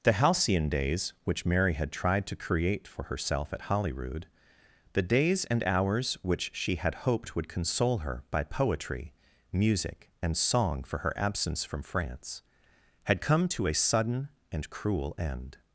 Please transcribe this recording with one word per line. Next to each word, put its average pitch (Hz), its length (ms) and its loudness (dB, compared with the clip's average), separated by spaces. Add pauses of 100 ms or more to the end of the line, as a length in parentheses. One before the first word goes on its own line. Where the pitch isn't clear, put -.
The 113 100 6
halcyon 101 540 4
days 71 460 0 (120)
which - 200 -2
Mary 90 280 4
had 76 180 -2
tried 95 340 0
to - 100 -6
create 90 520 0
for - 160 -10
herself - 500 -4
at - 100 -8
Holyrood, 78 640 -2 (680)
the 98 100 2
days 147 420 2
and 117 180 0
hours 98 600 0
which 90 300 -2
she - 240 -2
had - 260 -2
hoped - 320 0
would 82 140 -2
console 120 500 0
her 65 320 -6
by 78 140 0
poetry, 76 680 -2 (380)
music, 101 600 0 (100)
and 82 160 0
song 82 460 0
for 76 160 -6
her - 180 -2
absence 98 480 -2
from - 160 -6
France, - 640 -6 (600)
had 98 180 2
come 170 260 4
to 101 200 0
a 80 60 2
sudden 117 540 2 (240)
and 76 180 -2
cruel 80 480 -2
end. 67 380 -4 (180)